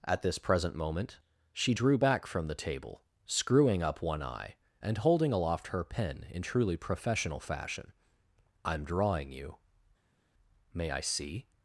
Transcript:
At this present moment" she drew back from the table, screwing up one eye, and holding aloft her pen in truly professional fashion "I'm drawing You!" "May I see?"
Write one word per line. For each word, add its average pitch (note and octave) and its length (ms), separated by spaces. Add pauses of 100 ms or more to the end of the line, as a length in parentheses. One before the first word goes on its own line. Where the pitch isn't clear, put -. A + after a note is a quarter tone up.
At F#2 180
this F2+ 160
present F2 360
moment" D#2+ 440 (340)
she - 200
drew B2 260
back C3 280
from E2 220
the D2+ 60
table, C2 480 (240)
screwing A#2+ 560
up D#2 200
one D#2 200
eye, A#1 340 (240)
and A2 180
holding D#3 360
aloft E2 340
her F2+ 160
pen E2+ 460
in F2 120
truly G2 360
professional F#2 640
fashion - 520 (720)
"I'm D#2 200
drawing F2+ 480
You!" C2+ 260 (1160)
"May E2 180
I C2+ 80
see?" D#2 480 (160)